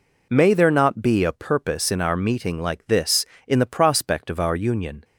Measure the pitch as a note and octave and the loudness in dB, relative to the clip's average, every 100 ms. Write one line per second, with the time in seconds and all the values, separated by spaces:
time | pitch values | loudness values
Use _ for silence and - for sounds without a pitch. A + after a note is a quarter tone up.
0 | _ _ _ B2+ F3+ F#3 E3+ D3 C#3 - | _ _ _ 2 4 4 4 4 2 0
1 | A#2+ A2 E2+ - - D3 - D#2 - F#2 | 0 2 0 -2 -4 -4 -2 -4 -4 -2
2 | E2+ F2 G2+ B2 F#2 E2 E2+ D#2+ - G#2+ | -2 0 -2 -2 -4 -4 -6 -6 -2 -2
3 | D#2+ - - - - B2+ B2 - D#3+ C#3+ | 0 -2 -4 -16 -2 0 0 2 2 2
4 | - D#2 - E2+ E2+ F2 A2 A2+ E2 D2 | -2 -4 -4 -4 -2 -2 -2 -4 -6 -10
5 | _ | _